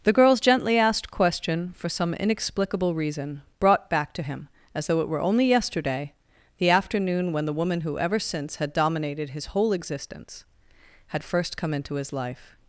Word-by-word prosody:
The 215 - +5
girl's 260 -1 +7
gently 250 -2 +5
asked 220 -1 +3
question, 175 -1 0
for 170 - -6
some 170 0 -1
inexplicable 195 -3 -1
reason, 145 -2 -5 0.2
brought 195 +1 +5
back 150 -3 0
to 175 - -5
him, 145 0 -8 0.3
as 150 0 -4
though 165 0 +2
it - - -5
were 155 -2 -2
only 220 - +3
yesterday, 145 - 0 0.4
the 180 -2 +4
afternoon 180 -2 +2
when 150 0 -1
the 150 - -2
woman 170 +2 -1
who 155 -3 -4
ever 190 +6 +1
since 160 -7 -5
had 150 -2 -4
dominated 155 -2 -1
his 145 +1 -8
whole 205 +1 +1
existence, 160 -6 -9 0.6
had - - -4
first 175 -1 -2
come 165 -4 -3
into 145 0 -5
his 140 0 -6
life. 125 -2 -8
165 Hz, 180 wpm, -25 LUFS, 150-195 Hz, 0.6 s, girl's